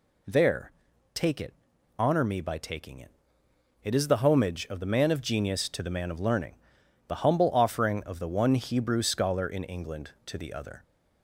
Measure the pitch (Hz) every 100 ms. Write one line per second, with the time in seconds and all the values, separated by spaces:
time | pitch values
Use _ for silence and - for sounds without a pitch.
0 | _ _ - 120 160 67 - _ _ _
1 | _ - 170 143 - _ _ _ _ -
2 | 120 160 113 95 82 80 - 82 - 65
3 | - _ _ _ _ _ _ _ 104 127
4 | 147 117 139 151 98 85 - 92 95 113
5 | 151 151 120 113 101 95 - - 87 90
6 | 87 82 104 117 69 - _ _ _ _
7 | - 87 139 170 175 123 117 - 110 104
8 | - 87 85 92 123 131 - 123 117 117
9 | 110 - 95 92 92 95 92 90 80 78
10 | 73 _ - 82 80 71 71 - _ _
11 | _ _